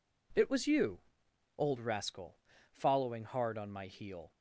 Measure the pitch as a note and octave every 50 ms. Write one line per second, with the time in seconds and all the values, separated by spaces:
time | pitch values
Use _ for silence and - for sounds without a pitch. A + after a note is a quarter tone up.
0 | _ _ _ _ _ _ - G#3+ A3 - C4+ B3+ - D4 D4+ D4 G3+ G#2+ F2 -
1 | _ _ _ _ _ _ _ _ _ _ _ - D3 D3 C3+ A#2+ A2+ A#2 A2 G2+
2 | - - - - F2+ D#2+ - _ _ _ - - - _ _ - - C#3+ C3+ C#3
3 | C3 B2 A#2+ A2+ A2 - - C3 A#2+ A2+ G#2+ G#2+ G#2 G#2 G2+ G2 G2 F#2 - -
4 | A2 G2 F#2+ E2+ D#2 - _ _